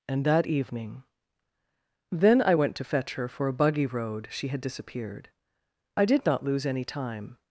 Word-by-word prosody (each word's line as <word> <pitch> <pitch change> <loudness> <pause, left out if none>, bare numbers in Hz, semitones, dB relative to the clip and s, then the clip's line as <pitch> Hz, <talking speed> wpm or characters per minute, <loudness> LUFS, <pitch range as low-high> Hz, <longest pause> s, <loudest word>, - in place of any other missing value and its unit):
And 135 +1 -2
that 160 +2 +4
evening, 125 -5 -4 1.1
then 210 +8 +7
I 190 -7 +5
went 150 -4 +3
to - - -5
fetch 135 0 -2
her 125 -2 -4
for 135 +3 -4
a 135 - -1
buggy 150 +1 +2
road, 115 -3 -6
she 140 - -5
had 135 0 -5
disappeared. 120 -5 -9 0.7
I 200 - +5
did 275 +5 +3
not - - +1
lose 140 0 -1
any 130 -2 -2
time. 120 -4 -8
135 Hz, 175 wpm, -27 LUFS, 125-150 Hz, 1.1 s, then